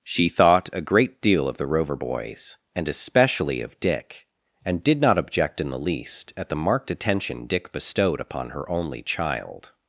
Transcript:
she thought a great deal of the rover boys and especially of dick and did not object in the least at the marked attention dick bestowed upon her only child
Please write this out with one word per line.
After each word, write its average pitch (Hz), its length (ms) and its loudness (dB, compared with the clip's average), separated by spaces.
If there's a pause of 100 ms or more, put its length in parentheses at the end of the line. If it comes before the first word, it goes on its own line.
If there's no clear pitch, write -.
she - 260 0
thought 87 440 6
a 90 80 -6
great 107 400 2
deal 87 260 4
of 65 100 -6
the 69 100 -4
rover 73 280 -2
boys 60 600 -6 (180)
and 82 120 -2
especially 73 720 2
of - 180 -12
dick - 480 -4 (360)
and 90 200 -2
did 147 160 4
not 117 180 6
object 80 420 -2
in 73 100 -4
the 65 80 -6
least 71 580 -6
at - 140 -10
the 80 60 -2
marked 95 340 0
attention 87 560 -4
dick - 260 -4
bestowed 82 480 0
upon 64 300 -8
her 67 200 -10
only 80 320 -4
child 50 680 -6 (160)